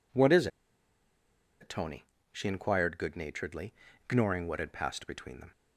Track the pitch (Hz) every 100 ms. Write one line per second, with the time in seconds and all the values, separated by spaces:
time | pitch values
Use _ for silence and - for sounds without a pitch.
0 | _ 123 135 175 104 _ _ _ _ _
1 | _ _ _ _ _ _ - - 80 71
2 | _ _ _ - 104 95 - 95 87 82
3 | 82 87 73 - 82 80 101 _ - -
4 | - 123 104 90 85 78 80 - 67 -
5 | - - - 64 85 _ _